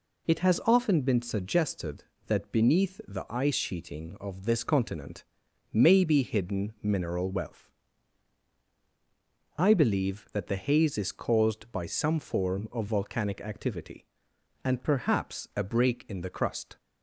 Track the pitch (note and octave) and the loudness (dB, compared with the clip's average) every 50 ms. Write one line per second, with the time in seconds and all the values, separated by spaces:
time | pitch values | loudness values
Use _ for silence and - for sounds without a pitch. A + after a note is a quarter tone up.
0 | _ _ _ _ _ - D#3+ - E3+ F#3 F3 - - A3+ A#3 A#3+ A#3+ - F#3+ D#3 | _ _ _ _ _ 0 0 2 4 2 2 2 4 4 4 4 4 4 2 2
1 | B2+ C3 B2+ A#2+ - - - G#2 F#2 F#2 - E3+ D#3+ - - - - D#2 C#2+ - | 4 4 2 2 0 0 -4 -4 -4 0 0 0 0 0 -6 -6 -6 -6 -8 -8
2 | - _ _ _ _ - A2 G2 - _ - A2 A2 A#2+ D3+ F#3 G3 F#3 - - | -16 _ _ _ _ 0 0 0 0 _ 2 4 6 6 6 4 2 0 -4 -14
3 | - - G2 F#2+ - - A2 B2 C3+ D3 C3+ - - - G2 E2+ - - D#2+ D#2 | -14 -8 -8 -8 -6 -4 -4 -2 0 0 -2 -2 -4 -4 -6 -6 -6 -8 -10 -8
4 | D#2+ E2 F2+ - G2+ G2+ F#2 F#2+ F#2+ A2+ A#2 A#2 - - D#3+ C#3 - - G2 D#2 | -8 -10 -10 -8 -8 -8 -8 -4 0 0 0 0 0 0 0 0 0 0 -4 -8
5 | C#2+ - - - - _ _ _ _ _ _ _ _ _ - G#2+ B2+ E3 F#3+ F#3+ | -8 -10 -12 -14 -18 _ _ _ _ _ _ _ _ _ 2 4 6 6 6 6
6 | F3+ D#3 D#3 C#3+ B2+ - - G#2 F2+ F2+ G2 G2 G2 G#2 A2 _ - G#2 G2+ F#2+ | 4 4 2 2 2 0 -2 -2 -2 0 -2 -2 -2 -4 -6 _ -2 -2 0 0
7 | F2 E2+ F2 F2+ F#2 F#2+ F#2+ F#2+ D#2 - - - _ _ _ _ _ _ _ _ | -2 -2 -2 -2 -2 -2 -2 -4 -6 -6 -12 -20 _ _ _ _ _ _ _ _
8 | _ _ _ _ _ _ _ _ _ _ _ _ _ _ _ _ _ _ _ _ | _ _ _ _ _ _ _ _ _ _ _ _ _ _ _ _ _ _ _ _
9 | _ _ _ _ _ _ _ _ _ _ _ - E3+ G#3 A3 E3+ D3 A#2 G2 F#2+ | _ _ _ _ _ _ _ _ _ _ _ 0 4 4 6 6 4 2 2 0
10 | F#2+ G2 G2 G2+ - _ _ G#2 - - G2 F#2+ - - D3 D3+ D#3+ D3 - G#2+ | -2 -2 -4 -8 -14 _ _ -6 -4 -4 -6 -4 0 0 2 2 2 2 0 -2
11 | G2 - - - - - A#2 A2 A2 A2 A2 _ - - - F#2+ F2 E2+ - - | -4 -4 -8 -8 -2 0 2 4 4 2 0 _ -14 -8 -6 -6 -6 -4 -6 -4
12 | - D3+ E3 D3+ - - - G2+ F#2 F#2 F#2 G2+ G#2+ - - A#2+ G#2+ G#2 A2+ G2+ | -2 -2 -2 -2 -4 -2 -2 0 0 0 -2 -2 -4 -6 -6 -6 -4 0 0 -2
13 | G2+ - - B2 G#2 G2+ G2 - - G#2+ G#2 - - B2+ G#2+ F2 - - - - | -2 -2 -4 -2 -2 -2 -4 -4 -6 -10 -10 -4 -4 -4 -4 -4 -10 -10 -16 -16
14 | _ _ _ _ _ _ _ _ _ _ _ _ _ C3+ C3 B2+ - - D3 B2+ | _ _ _ _ _ _ _ _ _ _ _ _ _ -2 -2 0 0 -2 -2 0
15 | - - G#3+ A#2 - _ - - - _ _ G#2 G2 G2+ A2+ A#2 B2 C3 A#2+ - | 0 0 0 0 -2 _ -12 -14 -14 _ _ -6 -4 0 2 2 2 2 0 -2
16 | - - G2+ F#2 E2+ F#2 - - B2+ - - - - _ - _ _ _ _ _ | -8 -8 -8 -6 -6 -8 -4 -4 -4 -4 -4 -8 -14 _ -20 _ _ _ _ _